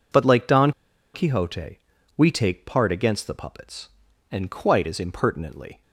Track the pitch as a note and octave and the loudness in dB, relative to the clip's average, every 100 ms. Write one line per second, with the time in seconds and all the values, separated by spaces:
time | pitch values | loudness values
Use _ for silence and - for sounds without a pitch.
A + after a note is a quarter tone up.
0 | _ C#3+ C3 B2 - C3+ C#3+ - _ _ | _ 2 4 2 4 4 4 0 _ _
1 | _ - E3+ A#2 F2 - D#2 - _ _ | _ -4 -2 0 -2 -6 -12 -16 _ _
2 | _ - E3 - G#2 F2+ - C3+ G#2+ F2 | _ 2 2 4 -2 -2 -2 0 2 2
3 | A2+ G#2 - - - - - - - _ | 0 0 -6 -10 -12 -14 -18 -18 -20 _
4 | _ _ _ G2+ F#2+ - G#3 B2+ D#2+ - | _ _ _ -8 -6 -4 0 2 0 -6
5 | F2+ - B2 - D#2+ - C2+ - _ | -8 -2 -2 -2 -12 -12 -16 -18 _